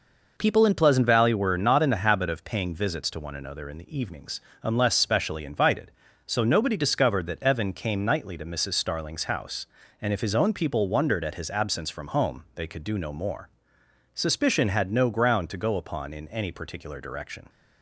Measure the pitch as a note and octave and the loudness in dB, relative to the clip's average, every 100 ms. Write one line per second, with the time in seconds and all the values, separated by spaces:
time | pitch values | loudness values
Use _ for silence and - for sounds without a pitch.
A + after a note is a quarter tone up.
0 | _ _ _ _ G#3+ A3 A3 F#3+ D#3 C3 | _ _ _ _ 2 6 6 6 6 6
1 | A#2+ A2+ A#2 A2 G2 F2+ G#2+ C3+ D3+ G2+ | 6 6 6 4 2 2 4 4 4 2
2 | G#2+ G2+ F2 E2 - G#2+ F2+ E2+ G2+ E2 | 2 2 2 -2 -4 -4 -2 -2 -2 -2
3 | - E2 D2 C#2 C2+ C#2+ C#2+ D2+ F2+ D3 | -6 -6 -8 -10 -10 -10 -10 -10 -8 -6
4 | G#2+ D2+ - - - - - A#2 B2 - | -6 -8 -12 -12 -14 -6 -2 2 2 2
5 | - G#2 - D#2+ D2 D2 D3+ G#2+ - _ | 2 0 0 -6 -6 0 2 2 -8 _
6 | _ _ - - A2+ E3+ A#3+ G3+ D3 - | _ _ -4 0 4 4 2 0 -2 2
7 | B2+ G2 E2+ E2 C3 B2+ G2 - A2+ G2+ | 2 2 -2 -2 0 2 -2 -2 -2 0
8 | G2+ - - D#2+ E2 E2+ G2+ F2 - E2 | 0 -2 -4 -8 -6 -4 -4 -2 -2 -4
9 | D#2 D#2+ - F2+ - - - _ - _ | -6 -8 -4 -6 -6 -12 -12 _ -20 _
10 | G#2 G2+ G#2+ G#2+ G3+ - D#3 A#2 G2 A2+ | -4 -2 0 2 2 0 0 0 2 2
11 | D#3 F#2+ D#2 D#2+ D#2+ G#2 G#2 - D#2+ - | 2 0 -2 -6 -6 -2 -2 -4 -6 -10
12 | D2 C#3+ G2 C2 - - E2 E2+ D#2 G#2+ | -4 -2 -2 -4 -14 -10 -8 -8 -4 -4
13 | D#2 D2 F#2+ C#2+ - _ _ _ _ _ | -4 -4 -6 -6 -12 _ _ _ _ _
14 | _ - E3+ - C#4+ - A2+ G#2 F#2+ A2+ | _ -4 -2 2 2 2 2 2 2 2
15 | B2+ A2 A#2+ A2 E2 F#2 A2 G2 - D#2 | 2 2 2 2 -2 -4 -2 -2 -4 -8
16 | C#2 D2+ D#2 A2+ F#2+ - D#2+ D#2 D2 C#2 | -6 -10 -8 -6 -6 -6 -12 -10 -10 -10
17 | C2+ C#2 - - - _ _ _ | -10 -10 -10 -14 -18 _ _ _